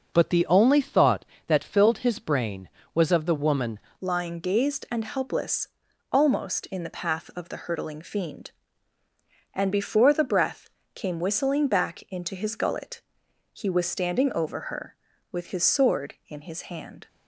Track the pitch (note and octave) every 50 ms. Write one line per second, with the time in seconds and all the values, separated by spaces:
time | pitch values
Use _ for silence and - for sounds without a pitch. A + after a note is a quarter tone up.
0 | _ _ _ E3 D#3+ _ - E3+ - - E3+ F#3+ A3+ B3+ C#4+ D4 C4 - - F#3+
1 | D3+ B2+ G#2 F#2 - _ - _ _ - D#3+ D3 - - - G3+ G3+ A3+ A#3 -
2 | - B3 G#3 - _ - D3+ C3 A#2+ G#2+ G2+ F#2+ F#2+ - _ _ _ _ _ E3+
3 | D#3+ D3 F3+ D#3+ D3+ E3+ E3 C#3+ C#3+ D3+ D3 C3+ B2 A#2 A2 G#2+ _ _ _ _
4 | F#3+ F#3 F3+ F3 F3 E3+ E3+ E3+ E3+ F3+ F#3+ A3+ C4+ C#4+ C#4+ - - - A#3+ A3+
5 | A3 - - C4+ C4 C4+ - D#3 - - - - - _ _ _ _ _ _ _
6 | _ _ - - D4+ D4 A3 D3 B2+ - - - - - G3+ F3+ E3+ D#3+ - -
7 | - E3+ D#3+ E3 - - - F3+ E3 - D3+ - - - E3+ D#3 D#3 D#3 D3+ D3+
8 | E3 - - G#3 F#3 D#3 - - - - _ _ _ _ _ _ _ _ _ _
9 | _ _ _ _ _ _ _ _ _ _ _ - G3+ G3 F3+ G3+ G3+ - - G#3+
10 | A#3 C#4+ D4 D#4 D4 - A3 F#3 D#3+ E3 - - - _ _ _ _ _ _ -
11 | - F#3+ F3 E3 E3+ G3 - - C#4 C4+ C#4 D4 D4+ C4 G#3+ F3+ F3 E3+ - -
12 | - _ F#3+ F3+ F3 - F#3+ F3+ G3+ G#3+ - - F#3+ F3+ E3 - - _ - -
13 | _ _ _ _ _ _ _ _ _ _ _ - - G3 E3+ F3+ F3 - - -
14 | F3+ F3 F3 G#3+ C#4+ C#4 - E3+ E3 - - - - - - - - - _ _
15 | _ _ _ _ _ _ - F3 F3 - - F3 - - - - C4+ A#3+ E3+ C#3
16 | C#3 D#3 - _ _ _ D3+ D3 D3 F3+ - - - - F3+ D#3+ B2+ - D#2 -
17 | - _ _ _ _